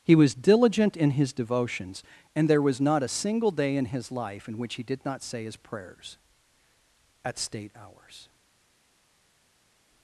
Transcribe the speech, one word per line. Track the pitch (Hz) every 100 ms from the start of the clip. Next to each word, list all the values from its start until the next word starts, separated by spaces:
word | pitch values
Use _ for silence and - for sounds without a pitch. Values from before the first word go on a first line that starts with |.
He | -
was | 165 143
diligent | 127 147 220 240 190 214 165
in | 147
his | 135 135
devotions; | - 113 123 120 - 92 95 - - _
and | 156 156
there | 151
was | 143 127
not | 139 151
a | 123
single | - 202 226 220
day | 151 143
in | 139
his | 120 135 113
life | 127 107 101 -
in | 110
which | 120
he | -
did | 117 135
not | 143 131
say | - 120
his | 110 -
prayers | - 110 92 - - - _ _ _ _ _ _ _ _ _ _
at | 127 -
state | - 113 104
hours. | 113 104 - _ - - _ _ _ _ _ _ _ _ _ _ _ _ _ _ _ _ _